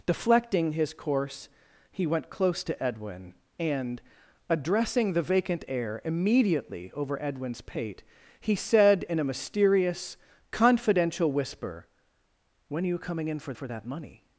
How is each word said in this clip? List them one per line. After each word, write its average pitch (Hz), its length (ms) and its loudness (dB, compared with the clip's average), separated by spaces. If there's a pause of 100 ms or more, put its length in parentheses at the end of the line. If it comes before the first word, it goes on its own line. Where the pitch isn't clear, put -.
Deflecting 185 680 2
his 156 200 0
course, - 560 -4 (420)
he 180 160 -2
went 156 220 -2
close 185 340 0
to - 180 -4
Edwin, 104 520 -6 (260)
and, 135 420 -2 (480)
addressing 190 640 0
the 165 80 2
vacant 180 460 0
air 113 360 -4
immediately 165 880 0
over 143 280 -4
Edwin's 131 400 -6
pate, 110 420 -8 (360)
he 214 160 0
said 202 520 6
in 165 120 -2
a 151 40 0
mysterious, 185 920 0 (320)
confidential 180 840 2
whisper 117 560 -6 (800)
"when 160 160 -4
are 185 60 0
you 175 80 -2
coming 165 300 -4
in 156 100 -4
for 143 160 -8
for 127 160 -8
that 113 180 -8
money?" 131 400 -10 (140)